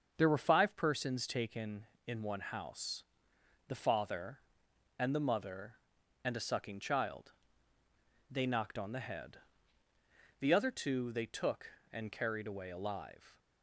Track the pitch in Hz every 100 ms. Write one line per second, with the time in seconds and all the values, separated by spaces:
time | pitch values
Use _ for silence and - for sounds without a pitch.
0 | _ - 160 147 - 165 202 - 160 143
1 | 139 127 - 131 113 117 110 104 110 _
2 | - 117 107 101 - 110 76 - - -
3 | - _ _ _ _ _ - 131 135 110
4 | 104 92 92 139 _ _ _ _ _ -
5 | 127 147 143 110 95 95 107 - _ _
6 | _ _ 127 117 - 113 - 98 - 139
7 | 107 67 - _ _ _ _ _ _ _
8 | _ _ _ 131 127 120 107 - 101 127
9 | 107 87 62 - - _ _ _ _ _
10 | _ - - _ 139 180 254 - 147 131
11 | 120 113 113 - 160 110 - - _ 113
12 | 107 - 117 110 104 98 92 90 101 98
13 | 62 50 - - _ _